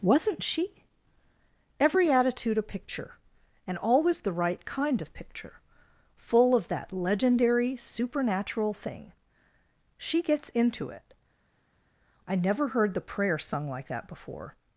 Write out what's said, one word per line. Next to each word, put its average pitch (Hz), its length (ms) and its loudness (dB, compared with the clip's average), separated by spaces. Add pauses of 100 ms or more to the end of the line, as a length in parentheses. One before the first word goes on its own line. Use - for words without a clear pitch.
"Wasn't 294 420 2
she? - 420 -4 (920)
Every 339 320 4
attitude 247 460 2
a 214 60 0
picture, - 560 -10 (460)
and 180 120 -6
always 302 440 2
the 185 120 -2
right 175 320 -2
kind 277 360 -2
of - 140 -12
picture, - 480 -14 (540)
full 254 400 4
of 202 140 0
that 151 240 -6
legendary, 240 840 2
supernatural 214 960 -4
thing - 400 -12 (880)
she 330 240 -2
gets 302 280 0
into 233 380 0
it. - 140 -14 (1200)
I 196 80 -4
never 208 340 0
heard 214 260 0
the 180 60 -2
prayer 196 360 -2
sung 143 320 -6
like 135 220 -10
that 123 180 -8
before. - 480 -14 (220)